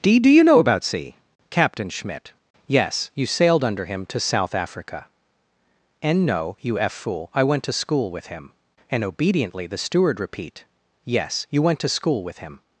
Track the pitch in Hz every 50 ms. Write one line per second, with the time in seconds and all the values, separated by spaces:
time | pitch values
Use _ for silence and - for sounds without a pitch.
0 | - 190 220 247 233 269 285 320 330 339 302 240 160 123 107 92 - - - 87
1 | 71 62 - _ _ _ _ _ _ _ - 175 160 131 - - 104 90 - -
2 | - 104 80 - _ - _ _ _ _ _ _ _ - 135 131 101 - - -
3 | - - _ 143 131 - - - 175 170 170 156 131 117 104 95 92 82 101 95
4 | 95 - - 123 - - - 107 92 - - 95 87 - - 92 - - - 76
5 | - _ _ _ _ _ _ _ _ _ _ _ _ _ _ _ _ _ _ _
6 | - 151 165 190 185 143 98 82 80 82 92 _ - 123 110 - 107 98 - -
7 | - 120 92 80 80 - - 135 135 135 147 139 - - 120 - - - 156 139
8 | 117 95 85 87 - - 87 82 71 - _ _ _ _ _ _ _ _ 139 117
9 | 107 98 82 - 147 190 196 165 117 92 - 92 90 82 98 92 - - - 175
10 | 185 165 113 95 98 - - - 85 73 _ - - _ _ _ _ _ _ _
11 | _ 123 120 110 80 - - - - _ - 143 151 170 170 - - 123 - -
12 | - 170 143 107 90 87 - - - 80 71 67 _ _ _ _